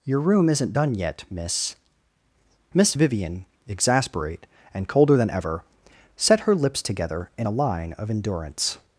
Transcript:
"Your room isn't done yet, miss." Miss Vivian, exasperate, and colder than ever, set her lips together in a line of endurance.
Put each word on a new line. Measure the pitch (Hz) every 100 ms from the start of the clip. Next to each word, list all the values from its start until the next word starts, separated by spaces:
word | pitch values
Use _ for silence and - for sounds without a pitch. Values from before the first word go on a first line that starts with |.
"Your | - 139
room | 160 208 165
isn't | 143 127
done | 135 151
yet, | 107 85 - -
miss." | 90 85 - - - _ _ _ _ _ _ _ _ _
Miss | 170 202
Vivian, | 135 151 110 87 90 - _ -
exasperate, | 95 - 127 - 90 76 82 - _ _
and | 98 95
colder | 139 147 139
than | 110
ever, | 92 85 82 _ _ _ _ _
set | - - 214
her | 220
lips | 196 139 -
together | - 95 82 82 90 -
in |
a | 117
line | 110 143 87 82
of | - 107
endurance. | 107 104 87 78 - - - _